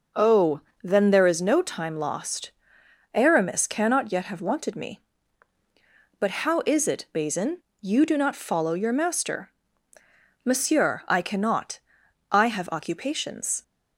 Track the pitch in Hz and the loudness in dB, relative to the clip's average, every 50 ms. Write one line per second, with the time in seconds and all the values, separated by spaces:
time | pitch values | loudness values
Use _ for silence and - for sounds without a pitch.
0 | _ _ _ - 208 226 226 208 180 160 143 147 _ _ _ _ - 180 185 208 | _ _ _ 2 4 6 6 6 6 4 0 -2 _ _ _ _ -4 2 4 4
1 | 208 202 196 196 185 180 170 165 180 196 262 339 359 - - - 165 160 160 151 | 6 6 6 6 6 6 4 2 2 2 2 2 2 -2 -6 -6 -6 -6 -6 -6
2 | 151 139 - 151 - - - - - - _ _ _ _ _ _ _ _ _ _ | -4 -4 -6 -6 -8 -8 -10 -10 -10 -14 _ _ _ _ _ _ _ _ _ _
3 | _ _ - 214 240 311 339 269 190 175 - - - - - - 214 226 254 269 | _ _ 0 2 4 6 6 4 2 0 -2 -4 -4 -4 -2 0 0 2 2 0
4 | 247 214 185 180 185 - 208 165 - 185 262 320 - 233 - 160 - - - _ | 0 -2 -4 -4 -4 -6 -10 -6 -4 -4 -4 -2 -4 -8 -8 -8 -12 -12 -14 _
5 | _ _ _ _ _ _ _ _ _ _ _ _ _ _ _ _ _ _ _ _ | _ _ _ _ _ _ _ _ _ _ _ _ _ _ _ _ _ _ _ _
6 | _ _ _ _ 214 190 - - - 302 330 339 - - 294 311 - - 135 - | _ _ _ _ -4 -2 -2 -4 -2 -2 -2 0 0 0 0 0 0 -2 -4 -6
7 | - _ _ 165 151 151 - 170 196 277 349 359 _ _ _ _ - 185 208 254 | -10 _ _ -4 -4 -4 -4 -4 -4 -4 -6 -8 _ _ _ _ -4 0 2 2
8 | 311 302 320 285 285 277 - - - - 185 165 160 160 165 180 208 226 240 277 | 2 2 2 0 0 -2 -4 -6 -6 -4 -2 -2 0 -2 -2 -2 -2 -2 -2 -2
9 | 320 359 320 - - - - - 190 _ _ _ _ _ _ _ _ _ _ - | -2 -2 -4 -4 -6 -6 -8 -8 -10 _ _ _ _ _ _ _ _ _ _ -20
10 | _ _ _ _ _ _ _ _ _ 240 254 254 - - 311 294 196 147 110 - | _ _ _ _ _ _ _ _ _ -2 -2 -2 0 0 2 2 2 2 0 -4
11 | - - 180 180 180 - 208 190 202 226 208 123 - - - - _ _ _ _ | -4 -2 -2 -2 -2 -2 -4 -2 -2 0 -2 -2 -4 -8 -18 -18 _ _ _ _
12 | _ _ _ _ _ _ 196 202 214 240 214 196 175 - 165 156 - - 170 165 | _ _ _ _ _ _ 2 2 2 2 0 -4 -6 -6 -6 -6 -6 -6 -8 -6
13 | - 269 311 - - - - - - - - - _ _ _ _ _ _ _ | -6 -6 -6 -6 -8 -8 -10 -10 -6 -6 -6 -6 _ _ _ _ _ _ _